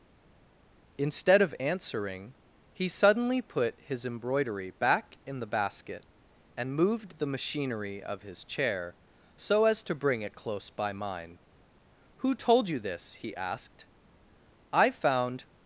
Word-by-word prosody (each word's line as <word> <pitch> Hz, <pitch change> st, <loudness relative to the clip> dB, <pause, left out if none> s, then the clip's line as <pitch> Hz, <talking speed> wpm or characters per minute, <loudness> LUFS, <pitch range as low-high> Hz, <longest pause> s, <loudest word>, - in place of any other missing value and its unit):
Instead 165 Hz, +7 st, +6 dB
of 190 Hz, -, +2 dB
answering, 110 Hz, -, -3 dB, 0.4 s
he 185 Hz, -1 st, -2 dB
suddenly 240 Hz, +8 st, +5 dB
put 120 Hz, -, -2 dB
his 125 Hz, -3 st, -4 dB
embroidery 120 Hz, -5 st, -2 dB
back -, -, +1 dB
in 135 Hz, -1 st, -8 dB
the 115 Hz, -, -7 dB
basket, 100 Hz, -1 st, -3 dB, 0.5 s
and 130 Hz, +3 st, -4 dB
moved 195 Hz, 0 st, 0 dB
the 150 Hz, -, 0 dB
machinery 125 Hz, -7 st, -3 dB
of 100 Hz, -1 st, -8 dB
his 95 Hz, -4 st, -8 dB
chair, 90 Hz, -2 st, -2 dB, 0.4 s
so 215 Hz, +2 st, +4 dB
as 220 Hz, 0 st, +4 dB
to 175 Hz, -, -4 dB
bring 135 Hz, -5 st, +1 dB
it 105 Hz, -, -8 dB
close 100 Hz, -, -6 dB
by 105 Hz, -1 st, -4 dB
mine. 90 Hz, -4 st, -8 dB, 0.8 s
"Who 265 Hz, +1 st, +1 dB
told 235 Hz, -5 st, +5 dB
you 140 Hz, -5 st, -2 dB
this?" 85 Hz, -5 st, -5 dB
he -, -, -8 dB
asked. -, -, -6 dB, 0.8 s
"I -, -, +7 dB
found 125 Hz, 0 st, 0 dB
130 Hz, 135 wpm, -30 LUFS, -, 0.8 s, I